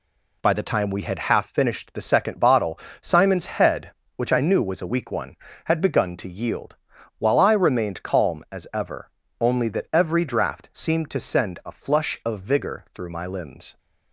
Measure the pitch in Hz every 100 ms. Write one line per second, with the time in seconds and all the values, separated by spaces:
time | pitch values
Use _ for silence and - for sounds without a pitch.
0 | _ _ _ _ 107 98 98 110 104 98
1 | 80 98 - 110 - - 131 110 - -
2 | - 120 - 92 120 131 85 80 - -
3 | - 175 196 185 - - 160 80 - _
4 | _ - 123 127 151 190 95 92 90 123
5 | - 92 67 - - - - 165 175 139
6 | 92 87 95 92 117 87 - - _ -
7 | - _ 110 123 196 214 170 123 107 92
8 | - 131 101 80 - 95 - 110 92 71
9 | - _ _ _ 120 127 117 101 - 165
10 | 165 170 156 117 90 - - - - 165
11 | 156 131 - 143 107 87 - - - 151
12 | 151 - 120 104 95 139 90 67 _ -
13 | 87 85 90 95 76 64 - - _ _
14 | _